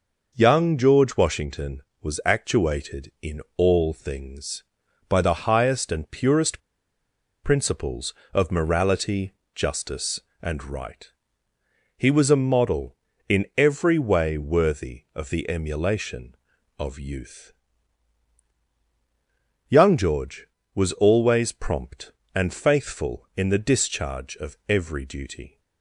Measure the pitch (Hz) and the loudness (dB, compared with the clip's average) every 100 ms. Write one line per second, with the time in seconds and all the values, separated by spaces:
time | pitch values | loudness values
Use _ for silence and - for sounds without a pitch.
0 | _ _ _ - 113 151 170 151 131 139 | _ _ _ 4 6 6 2 2 4 6
1 | 135 - 85 - 73 - 71 69 _ _ | 4 2 0 0 -8 -6 -8 -10 _ _
2 | 78 73 87 107 - 117 80 73 - 69 | -8 -4 0 0 0 0 0 -2 -8 -14
3 | 67 _ 78 76 - - 90 87 80 80 | -14 _ -10 -10 -12 0 4 4 2 -4
4 | - 67 67 69 - - _ _ _ _ | -8 -8 -12 -14 -14 -14 _ _ _ _
5 | _ 95 87 85 - 113 123 131 - 80 | _ 2 2 0 0 2 2 -2 -4 -6
6 | 76 - 127 151 - - _ _ _ _ | -8 -2 2 2 0 -6 _ _ _ _
7 | _ _ _ _ - 143 - 92 73 60 | _ _ _ _ 0 0 0 -4 -6 -8
8 | - - _ 98 90 87 80 82 95 95 | -10 -14 _ -2 0 0 0 0 2 0
9 | - 101 95 _ _ - 78 - - 67 | -2 -4 -6 _ _ -6 -4 -4 -10 -8
10 | - - _ _ - 76 69 69 60 - | -8 -10 _ _ -8 -8 -8 -12 -12 -16
11 | - _ _ _ _ _ _ _ _ _ | -20 _ _ _ _ _ _ _ _ _
12 | 127 147 135 143 131 127 117 76 64 _ | 2 4 4 2 4 0 0 -2 -6 _
13 | _ _ _ 98 98 - 147 143 175 165 | _ _ _ 0 0 2 2 2 0 0
14 | 117 90 80 78 71 85 80 76 - 67 | 2 0 0 -4 0 2 2 0 -10 -16
15 | _ - 73 85 - 82 78 76 90 107 | _ -14 -6 -6 -4 -6 -6 -4 -2 -4
16 | - 62 62 _ _ _ _ - 71 69 | -6 -12 -16 _ _ _ _ -10 -10 -8
17 | 69 67 62 - - _ _ _ _ _ | -10 -10 -12 -20 -20 _ _ _ _ _
18 | _ _ _ _ _ _ _ _ _ _ | _ _ _ _ _ _ _ _ _ _
19 | _ _ _ _ _ _ _ 131 202 151 | _ _ _ _ _ _ _ 6 8 6
20 | 92 73 65 - - _ _ - 92 - | 2 0 -6 -14 -20 _ _ -2 -2 4
21 | 104 113 117 117 117 - - 76 62 - | 6 6 4 2 -2 -6 -6 -4 -6 -18
22 | - _ _ 95 92 - 147 147 - - | -20 _ _ -2 -2 0 2 2 -2 -8
23 | 71 58 _ - 95 101 107 131 - - | -8 -8 _ -4 0 0 2 0 0 -4
24 | 71 65 - - 73 - - 104 82 76 | -8 -8 -12 -12 -12 -12 -2 -2 -2 -8
25 | 65 71 69 - 64 _ _ _ | -8 -12 -12 -14 -18 _ _ _